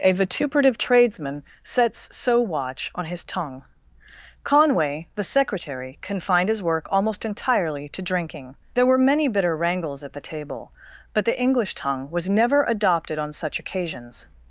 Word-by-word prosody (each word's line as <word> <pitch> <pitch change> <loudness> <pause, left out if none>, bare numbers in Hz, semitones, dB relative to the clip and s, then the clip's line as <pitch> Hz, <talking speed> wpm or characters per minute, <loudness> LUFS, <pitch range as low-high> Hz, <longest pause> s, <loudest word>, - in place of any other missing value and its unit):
A 185 - +6
vituperative 270 +7 +1
tradesman 200 - +2 0.2
sets 240 -2 +4
so 240 -2 +3
watch 140 - -4
on 180 - -5
his 175 +1 -2
tongue. 140 -8 -6 0.8
Conway, 170 - +2
the 205 - -3
secretary, 155 - +1
confined 185 -1 0
his 220 -3 -1
work 165 -2 -1
almost 205 +2 0
entirely 185 - -1
to 190 - -7
drinking. 160 -7 -4 0.2
There 250 0 +3
were 260 0 +5
many 280 +3 +3
bitter 195 -8 0
wrangles 165 -4 -3
at 140 - -11
the 145 - -7
table 150 -2 -9 0.4
but 215 -3 0
the 230 - 0
English 250 -5 +1
tongue 140 -2 -4
was 175 +3 -1
never 240 +8 +4
adopted 180 - 0
on 150 0 -4
such 155 0 -2
occasions. 155 - -5
180 Hz, 155 wpm, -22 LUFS, 150-235 Hz, 0.8 s, A